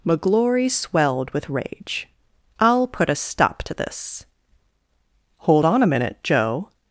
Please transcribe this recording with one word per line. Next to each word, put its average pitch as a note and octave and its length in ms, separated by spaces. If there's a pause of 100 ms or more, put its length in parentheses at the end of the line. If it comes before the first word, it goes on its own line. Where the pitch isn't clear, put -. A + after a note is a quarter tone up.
McGlory A#3 640
swelled C#3 640
with - 180
rage. - 580 (500)
"I'll B3 300
put - 220
a C#3+ 60
stop - 460
to - 120
this!"" - 520 (1120)
Hold D#3 280
on G#3+ 180
a A3 40
minute, B2 360
Joe. B2 460 (220)